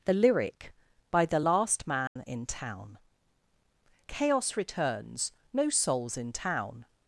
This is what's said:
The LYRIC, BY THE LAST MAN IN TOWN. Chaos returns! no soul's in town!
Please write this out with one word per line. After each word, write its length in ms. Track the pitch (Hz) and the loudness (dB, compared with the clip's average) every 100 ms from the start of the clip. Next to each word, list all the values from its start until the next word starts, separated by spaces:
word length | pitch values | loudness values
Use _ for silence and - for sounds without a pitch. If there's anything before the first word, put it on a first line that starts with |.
The 80 | - | 2
LYRIC, 580 | 190 240 196 101 _ - _ _ _ _ | 6 6 4 -2 _ -20 _ _ _ _
BY 140 | 175 | 2
THE 160 | 170 156 | 4 2
LAST 500 | 156 185 220 - - | 4 2 2 -2 -2
MAN 380 | 135 131 127 - | -4 -4 -8 -8
IN 200 | 123 120 | -8 -6
TOWN. 520 | - 123 98 104 101 _ _ _ _ _ _ _ _ _ _ - | -8 -8 -10 -14 -18 _ _ _ _ _ _ _ _ _ _ -12
Chaos 480 | - 294 277 - - | 0 4 4 2 -2
returns! 760 | 185 - 143 107 110 117 - _ _ | -4 0 0 0 -6 -6 -6 _ _
no 180 | 262 294 | 0 2
soul's 460 | - - 127 120 127 | 2 2 0 -2 -6
in 160 | 120 | -6
town! 520 | - 185 151 101 117 - _ | -4 -2 -2 -4 -10 -18 _